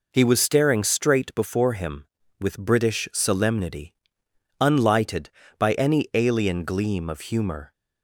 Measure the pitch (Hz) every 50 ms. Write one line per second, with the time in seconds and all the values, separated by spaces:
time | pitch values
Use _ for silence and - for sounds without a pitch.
0 | _ _ _ 131 127 120 123 - - - - 147 147 147 127 107 101 - - -
1 | - 151 139 131 127 - - 113 107 - - 120 123 127 117 95 90 80 73 73
2 | 73 _ _ _ _ _ _ _ 98 98 - - 98 95 117 120 113 113 107 -
3 | - - - - - - 101 95 107 110 113 110 92 80 71 71 73 - _ _
4 | _ _ _ _ _ _ _ _ _ _ _ _ 127 143 151 139 113 110 104 113
5 | 110 - - 82 73 - _ _ - - _ _ - 107 - - 135 147 156 151
6 | - - - 113 117 123 120 113 107 95 87 87 85 82 95 95 107 107 101 90
7 | 82 82 78 - - - 113 113 107 95 78 73 71 - _ _ _ _ _ _